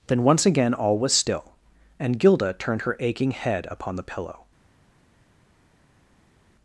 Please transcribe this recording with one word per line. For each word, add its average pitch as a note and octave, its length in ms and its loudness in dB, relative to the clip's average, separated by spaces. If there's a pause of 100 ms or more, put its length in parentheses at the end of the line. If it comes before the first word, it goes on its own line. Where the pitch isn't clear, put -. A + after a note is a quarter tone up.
Then A#2+ 160 0
once D3+ 220 4
again C3+ 280 2
all G#2 240 0
was B2+ 160 0
still, - 420 -2 (440)
and B2 200 -2
Gilda A#2 340 4
turned A2 300 -4
her A#2+ 160 -4
aching C3 320 -2
head G#2 380 -4
upon - 260 -8
the F#2 80 -6
pillow. - 420 -12 (2250)